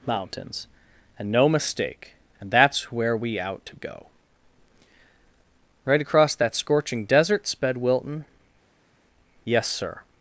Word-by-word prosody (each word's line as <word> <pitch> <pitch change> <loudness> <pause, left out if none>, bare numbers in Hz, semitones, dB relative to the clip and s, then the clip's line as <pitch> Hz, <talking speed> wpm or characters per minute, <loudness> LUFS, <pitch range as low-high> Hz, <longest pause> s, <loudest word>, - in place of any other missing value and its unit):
Mountains, - - -7 0.5
and 100 +1 -8
no 125 +5 +5
mistake, 155 -1 -3 0.2
and 100 -1 -15
that's 140 -1 +4
where 115 -1 -1
we 115 -1 -5
out 95 +1 -7
to - - -15
go." - - -14 1.8
"Right 140 +3 +3
across 155 0 +4
that 115 - -1
scorching 145 -7 -1
desert?" 165 - +3
sped 130 -2 -2
Wilton. 130 +5 -2 1.2
"Yes, - - 0
sir. - - -5
130 Hz, 120 wpm, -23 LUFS, 115-150 Hz, 1.8 s, no